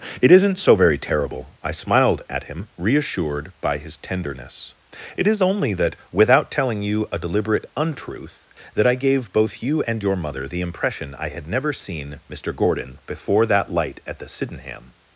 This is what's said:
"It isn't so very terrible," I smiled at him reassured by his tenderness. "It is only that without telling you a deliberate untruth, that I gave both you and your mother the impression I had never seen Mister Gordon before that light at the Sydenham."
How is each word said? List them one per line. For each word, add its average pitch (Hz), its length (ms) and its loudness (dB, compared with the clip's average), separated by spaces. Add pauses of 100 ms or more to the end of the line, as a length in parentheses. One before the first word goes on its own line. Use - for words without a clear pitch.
(180)
"It - 120 6
isn't 190 260 8
so 120 180 6
very 85 220 4
terrible," 69 640 -4
I 78 80 -4
smiled 101 580 2
at 67 180 -6
him 80 300 -10
reassured 87 840 -2
by 73 160 0
his 76 200 -8
tenderness. 71 760 -8 (420)
"It 170 120 2
is 208 160 4
only 180 320 2
that 85 200 2 (160)
without 107 380 4
telling 120 320 -2
you 104 300 0
a - 80 -4
deliberate 101 580 0
untruth, - 720 -6 (260)
that 107 140 4
I 123 80 4
gave 135 360 0
both 110 300 2
you 147 220 0
and 113 180 -2
your 98 140 2
mother 71 320 -4
the 87 140 -4
impression 87 580 -4
I 78 100 -4
had 80 160 -10
never 131 260 -2
seen 73 560 -8
Mister 76 240 -6
Gordon 69 540 -2
before 107 400 0
that 101 260 2
light 78 360 -2
at 76 100 -8
the 73 100 -10
Sydenham." 69 680 -8 (200)